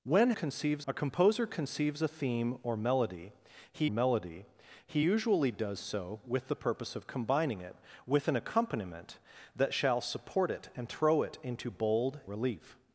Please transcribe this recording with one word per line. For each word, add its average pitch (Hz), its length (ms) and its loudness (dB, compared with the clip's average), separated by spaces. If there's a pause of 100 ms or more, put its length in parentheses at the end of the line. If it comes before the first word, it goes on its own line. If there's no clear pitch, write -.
When, 208 280 6
conceives, 147 560 -2
a 135 80 -4
composer 196 520 4
conceives 147 560 -2
a 156 60 0
theme 120 560 -2
or 117 120 -2
melody 107 560 0 (400)
he 151 160 0
melody 104 580 0 (420)
he 147 140 0
usually 185 520 4
does 101 280 -4
so 101 460 -6
with 127 220 -2
the - 80 0
purpose - 400 -2
of 104 120 -8
combining 127 540 -2
it 90 140 -12 (300)
with 139 220 2
an 143 80 2
accompaniment 107 840 -2 (360)
that 135 180 2
shall 123 280 2
support - 480 -2
it - 260 -6
and 120 140 -6
throw 156 320 4
it 95 200 -4
into 123 280 -6
bold 113 560 0
relief. 104 520 -4 (180)